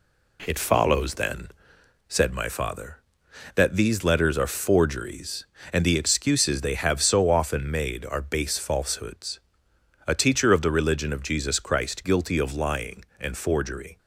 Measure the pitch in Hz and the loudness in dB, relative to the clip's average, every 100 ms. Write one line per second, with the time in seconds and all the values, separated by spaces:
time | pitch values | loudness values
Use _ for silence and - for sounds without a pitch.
0 | _ _ _ _ - 78 - 60 58 73 | _ _ _ _ -6 -6 2 4 4 2
1 | 65 - 53 - - - _ _ _ _ | 0 -4 -6 -6 -12 -18 _ _ _ _
2 | _ - 65 62 57 - 57 - - - | _ 0 0 0 -6 -4 -6 -6 -12 -18
3 | _ _ _ - - - 90 92 107 107 | _ _ _ -20 -6 2 2 4 2 2
4 | 85 82 80 69 65 - - 95 82 65 | 2 4 2 2 -2 -2 4 4 4 0
5 | 60 62 - - - - - 87 87 82 | -8 -12 -12 -12 -14 -20 -4 0 2 2
6 | - - 139 143 - 69 69 67 78 71 | 0 0 0 0 0 0 -2 -2 -2 0
7 | - 101 90 85 80 76 69 78 69 60 | 2 4 4 4 2 -4 -2 -4 -4 -6
8 | 60 71 69 78 71 - - 69 65 - | -8 -8 -4 -2 -2 -4 -2 -2 -2 -6
9 | 57 - - - _ _ _ _ _ _ | -8 -10 -12 -12 _ _ _ _ _ _
10 | - 78 127 131 123 92 80 78 78 78 | -4 2 2 4 6 6 4 2 2 0
11 | 76 71 69 78 69 - - 71 62 - | -2 -6 -4 -4 -2 -4 0 -2 -2 -6
12 | - 92 85 82 67 71 76 73 58 - | 0 0 2 -2 0 -2 -2 -2 -6 -12
13 | - _ 69 64 - 78 69 62 - - | -20 _ -8 -4 0 0 0 -8 -12 -18